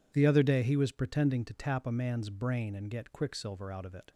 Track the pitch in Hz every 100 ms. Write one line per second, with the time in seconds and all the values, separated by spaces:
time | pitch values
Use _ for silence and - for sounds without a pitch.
0 | _ 143 147 147 139 131 117 143 135 -
1 | 127 147 143 131 113 110 147 131 156 120
2 | 123 120 104 98 123 123 110 101 104 117
3 | - - 143 - 110 95 95 95 92 92
4 | -